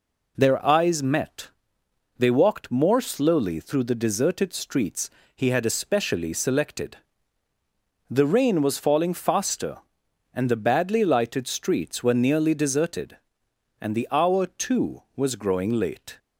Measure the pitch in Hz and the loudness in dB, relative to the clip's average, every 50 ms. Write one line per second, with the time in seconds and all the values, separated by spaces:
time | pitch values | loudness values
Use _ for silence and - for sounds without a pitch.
0 | _ _ _ _ _ _ _ - 131 135 131 - - 131 147 160 170 175 170 151 | _ _ _ _ _ _ _ 2 4 4 4 2 2 4 4 4 4 2 0 0
1 | 139 131 143 151 104 - _ - - - _ _ _ _ _ _ _ _ _ _ | -2 -2 -2 -2 -4 -6 _ -18 -18 -18 _ _ _ _ _ _ _ _ _ _
2 | _ _ _ - 120 123 120 135 170 214 - - - - 123 127 147 185 226 262 | _ _ _ 0 2 2 4 6 4 4 2 -2 -8 -4 0 2 4 4 2 2
3 | 247 - - - 139 160 170 156 110 90 82 80 - - - 139 123 117 123 113 | 0 -4 -6 0 0 2 2 2 0 -2 -4 -6 -8 -4 -4 -2 0 -2 -2 0
4 | 117 113 101 101 131 175 185 - 196 180 - - - _ - 147 107 82 - - | 0 -2 0 0 0 0 0 -2 -4 -4 -4 -12 -12 _ -2 -2 -2 -2 -4 -8
5 | - - _ _ _ _ _ - 131 127 127 127 113 113 - - - _ 202 202 | -10 -10 _ _ _ _ _ -2 -2 0 0 0 0 0 -2 -2 -2 _ -2 0
6 | - - - 87 82 82 85 - - 135 127 143 147 - - - - - - - | 0 -2 -4 -4 -4 -4 -4 -4 -2 0 0 -2 -2 -4 -6 -10 -10 -10 -10 -20
7 | _ _ _ _ _ _ _ _ _ _ _ _ _ _ _ _ _ _ _ _ | _ _ _ _ _ _ _ _ _ _ _ _ _ _ _ _ _ _ _ _
8 | _ _ 120 131 143 143 180 247 269 247 196 160 143 139 135 - - 151 147 156 | _ _ 0 2 2 4 4 2 2 2 2 2 2 0 -2 0 0 2 2 2
9 | 170 175 170 - - - 160 196 190 - - - 95 80 67 - _ _ _ _ | 0 -2 -4 -2 -2 0 0 0 -2 -2 -6 -4 -6 -8 -8 -12 _ _ _ _
10 | _ _ _ _ _ _ _ 123 131 123 120 110 104 120 127 156 180 185 214 226 | _ _ _ _ _ _ _ -2 0 0 0 0 2 2 2 2 0 0 0 0
11 | 220 170 139 120 117 117 - 139 127 - - - - - 180 98 80 - - - | 2 2 2 2 0 -2 -4 -8 -6 -6 -8 -6 -2 -2 -2 -2 -2 -6 -8 -2
12 | - 120 120 123 123 131 147 156 156 160 160 147 151 139 127 143 165 170 - - | 0 2 2 2 2 2 2 2 2 0 0 0 -2 0 0 -2 -2 -2 -4 -10
13 | 69 - - _ _ _ _ _ _ _ _ _ _ _ _ _ - 107 107 117 | -10 -10 -14 _ _ _ _ _ _ _ _ _ _ _ _ _ -6 -4 -2 -2
14 | 127 - 131 147 165 180 185 190 185 180 _ - - - 254 233 135 76 64 - | -2 0 0 0 2 2 2 0 -2 -4 _ -12 -4 -2 0 0 0 -2 -4 -12
15 | _ _ _ - 135 135 123 101 104 98 92 92 92 107 117 113 101 80 - - | _ _ _ -4 -4 -4 -4 -2 -2 0 0 0 0 -2 0 0 -2 -2 -4 -10
16 | _ - - _ _ _ _ | _ -20 -20 _ _ _ _